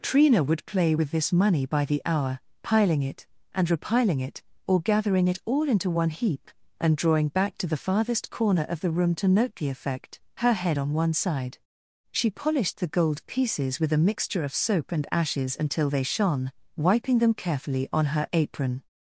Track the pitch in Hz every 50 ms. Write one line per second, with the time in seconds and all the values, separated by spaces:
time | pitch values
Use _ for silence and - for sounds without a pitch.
0 | - - - 277 302 302 247 185 143 131 160 - _ - - 190 175 160 156 151
1 | 160 143 - 160 151 - 175 175 196 214 180 147 131 - - 147 143 139 147 143
2 | - 165 165 151 135 131 131 127 _ - - _ - - 220 220 208 185 160 147
3 | 135 135 - - - _ - - - _ - 185 175 156 170 156 - - 214 247
4 | 247 208 151 131 127 131 _ - _ - - - _ - 185 180 165 - 208 214
5 | 202 208 190 185 180 180 180 - _ - 262 294 311 302 240 185 - 180 170 170
6 | 165 165 156 - 247 214 147 - _ - _ _ - - _ _ - 160 156 147
7 | - 165 160 156 151 147 _ 185 196 202 _ - - 151 160 - - - 190 208
8 | 220 226 240 - - - - - 233 214 190 170 156 - 170 160 - 170 160 170
9 | 180 175 170 - - 185 185 202 240 247 _ - 156 139 135 - - 147 131 127
10 | - _ - - _ - _ - 233 247 226 185 180 180 151 143 139 143 147 156
11 | 165 165 160 - - 185 151 135 127 127 - _ _ _ _ _ _ _ _ _
12 | _ _ - - - 220 - - - 302 311 294 196 - - - 185 156 - 180
13 | 165 160 151 - _ - - 262 262 233 - - 139 131 131 - 160 147 156 151
14 | 160 196 214 - - - - 190 147 143 - - - - 208 180 - - 175 160
15 | - - - 170 160 - - 143 131 131 - - 156 143 - 165 151 143 143 139
16 | 131 - - - 214 180 151 131 131 131 _ - - _ _ - 147 175 208 233
17 | - - 254 233 233 226 220 - - 180 151 131 - 143 131 131 135 - - 160
18 | 156 139 147 156 151 - - 170 151 - - - 139 127 123 131 _ _ _ _